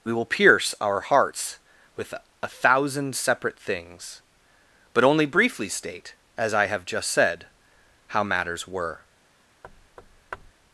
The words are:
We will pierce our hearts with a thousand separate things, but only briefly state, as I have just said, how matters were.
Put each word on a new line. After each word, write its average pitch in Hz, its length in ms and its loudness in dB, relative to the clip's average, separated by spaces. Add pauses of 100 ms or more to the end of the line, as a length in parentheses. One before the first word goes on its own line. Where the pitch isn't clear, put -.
We 117 100 -4
will 117 120 -2
pierce 139 560 4
our 101 200 0
hearts - 580 0 (360)
with - 180 -10 (280)
a - 60 -6
thousand 135 680 0
separate - 440 -2
things, 87 640 -10 (720)
but 117 100 4
only 151 220 6
briefly 147 440 0
state, - 460 -10 (220)
as 110 160 -2
I 104 120 2
have 95 200 -6
just - 260 -6
said, 87 340 0 (640)
how 107 160 -2
matters 90 440 -4
were. 87 340 -8 (1700)